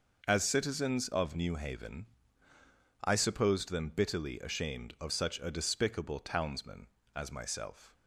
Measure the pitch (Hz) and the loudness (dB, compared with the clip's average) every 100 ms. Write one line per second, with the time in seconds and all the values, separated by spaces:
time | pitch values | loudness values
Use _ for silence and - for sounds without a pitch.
0 | _ _ - 104 - - 147 139 139 127 | _ _ 4 4 4 2 0 -2 0 0
1 | - 92 82 85 87 80 73 64 57 69 | 0 0 0 0 0 0 -4 -6 -8 -12
2 | 107 _ _ _ _ - - _ _ _ | -14 _ _ _ _ -20 -20 _ _ _
3 | - 104 - - 104 98 - 87 78 85 | 2 4 4 6 6 6 2 -2 0 2
4 | 101 90 73 60 - - 80 62 58 - | 2 2 -2 -6 -6 -2 -2 -4 -10 -10
5 | 80 - 85 - 85 80 - - 113 110 | -6 -2 -2 -2 -4 -2 -2 0 0 0
6 | 78 71 - 85 78 65 - 50 - _ | -4 -6 -2 -2 -2 -4 -10 -16 -18 _
7 | _ 73 71 69 58 - 52 - - _ | _ -8 -6 -6 -6 -6 -6 -10 -20 _